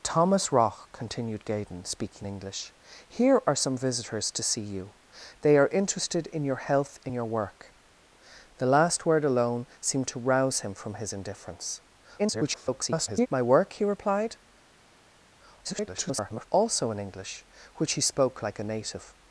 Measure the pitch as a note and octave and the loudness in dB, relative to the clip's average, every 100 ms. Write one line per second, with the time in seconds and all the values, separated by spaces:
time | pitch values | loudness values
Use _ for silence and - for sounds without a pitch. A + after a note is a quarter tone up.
0 | - E3 F3 G3 - C3 A2 - - - | 0 2 4 4 4 4 4 2 -18 -12
1 | A2 - A2+ G#2+ - G#2+ G#2 F2+ - - | -8 -6 -6 -6 -4 -4 -4 -10 -10 -6
2 | G2+ - G2+ G2 G2 - - _ - - | -8 -8 -10 -8 -10 -10 -12 _ -20 -20
3 | - - B3+ B3+ - C#3+ C#3+ B2+ C3 A#2+ | -14 2 4 6 4 0 0 0 -2 -2
4 | G#2 A2 - - - A#2+ G#2 G2 G2 - | -4 -4 -4 -4 -4 -4 -4 -8 -10 -16
5 | _ - - - D3+ D3 C#3 G3 G3 - | _ -20 -20 -2 4 6 6 2 0 -4
6 | - F3 D#3 D#3+ C#3 B2+ - C#3+ C#3+ - | -2 -4 -4 -4 -2 -4 0 0 0 -8
7 | B2+ B2 A#2 A2+ G2 - - - _ _ | -8 -6 -2 -2 -4 -8 -20 -20 _ _
8 | _ _ - - - - B2+ C#3 E3+ - | _ _ -20 -20 -20 -2 4 4 4 2
9 | E3+ D#3+ D3 B2 A#2+ A#2+ A#2+ - - C3+ | 2 4 4 2 2 0 -6 -8 -4 -2
10 | B2+ B2+ A#2+ C3 C3+ - G#2 F#2+ A2+ G#2 | -2 -2 2 2 2 0 -6 -8 -10 -8
11 | G#2 G2 G2 F#2+ - F2 - - _ _ | -8 -8 -8 -10 -12 -12 -10 -12 _ _
12 | - - G#3 G#3+ D3 - - B2+ - D#3+ | -20 -4 -2 0 -2 -2 -4 -4 -2 -2
13 | - G#2+ B3 C3 A#2+ C#3 F#3+ - G3+ G3+ | 0 0 0 2 6 6 6 -2 -2 0
14 | G#3 G3 A3+ - _ _ _ _ _ _ | 0 0 -2 -8 _ _ _ _ _ _
15 | _ _ _ _ - - - - G#3 F#2 | _ _ _ _ -20 -16 -10 -6 -6 -4
16 | - C3 G2+ A2 - F#3 A3+ - B2 G2+ | -4 -2 -4 -8 2 2 4 0 -2 -2
17 | G2+ F#2 F#2+ - - - - - D#3 - | -6 -10 -12 -14 -18 -20 -20 -4 -2 0
18 | - - C3 - G#2+ - G#2 A2 G#2+ F2+ | 0 2 0 0 -6 -4 -6 -6 -6 -12
19 | - - _ | -16 -20 _